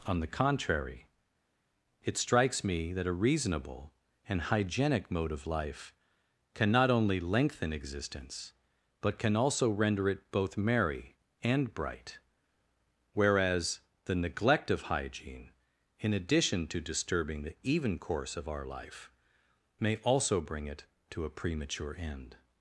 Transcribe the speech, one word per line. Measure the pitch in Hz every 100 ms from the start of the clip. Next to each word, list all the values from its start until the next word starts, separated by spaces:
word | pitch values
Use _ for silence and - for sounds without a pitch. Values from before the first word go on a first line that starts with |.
| -
On | 92
the | 80
contrary, | - 135 139 - 78 65 - - _ _ _ _ _ _ _ _ _
it | - 95
strikes | - 123 131 -
me | 101 85 82
that | 90 90
a | 87
reasonable | 117 156 113 78 67 69 71 _ _ _ -
and | 95
hygienic | - 110 92 98 147 117 -
mode | 85 80
of | 76 82
life | 78 76 64 - _ _ _ _ _ _
can | - 107
not | 120 131
only | 120 107 95
lengthen | 85 107 147 - 82
existence | 76 69 71 - - 69 - - _ _ _ _ _
but | 104 -
can | 113 107
also | 139 - 123
render | 101 107 101 98
it | 92 _
both | 104 95 -
merry | 104 120 87 65 62 _ _ _
and | 117 135 127
bright, | - 69 60 - - _ _ _ _ _ _ _ _ _
whereas | 104 101 101 92 90 85 - _ _
the | -
neglect | 90 87 - 110 156 -
of | 90
hygiene | - 78 69 - - 64 62 _ _ _ _ _
in | 110
addition | 101 90 160 160 98 78
to | 87
disturbing | 76 78 - 87 78 76
the | 73 -
even | 127 165 131 82
course | - 78 67 -
of | 78
our | 76 65
life | 65 62 - - _ _ _ _ _ _ _
may | 107 107
also | 120 135 - 95
bring | 78 78 73
it | 73 - _ _
to | -
a | 78
premature | - 90 80 71 - 73 76
end. | 80 69 62 - _ _